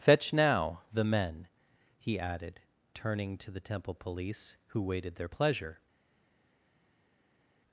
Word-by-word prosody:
Fetch 145 +1 +8
now 95 - +5
the 110 0 +2
men," 95 -6 +1 0.5
he 110 -3 -1
added, 90 0 -6 0.4
turning 105 -3 -3
to 110 - -11
the 95 - -8
temple 95 0 -6
police 90 +4 -5
who 115 - -1
waited 90 -2 -3
their 85 -1 -5
pleasure. 105 - 0
95 Hz, 115 wpm, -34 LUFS, 90-110 Hz, 0.5 s, Fetch